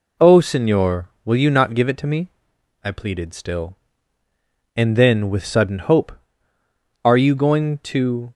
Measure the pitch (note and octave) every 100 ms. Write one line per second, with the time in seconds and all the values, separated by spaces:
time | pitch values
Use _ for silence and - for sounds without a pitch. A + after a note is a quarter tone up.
0 | _ _ E3+ F3+ - C#3 A2+ G2+ F#2 F2+
1 | F2 _ - B2 D3 C3+ C3 A#2 B2 C3+
2 | D3 D#3 F3+ _ _ _ _ _ G2+ G2
3 | G#2+ F2 E2+ - - F2 E2+ F#2+ _ _
4 | _ _ _ _ _ _ _ - A#2 A2
5 | B2+ G#2+ G2+ G2+ - A2+ G2 G2 - D#3+
6 | - - _ _ _ _ _ _ _ _
7 | A#2+ B2 C#3 C3+ C#3+ D3+ D3+ C#3+ - C#3
8 | B2+ A#2+ A#2+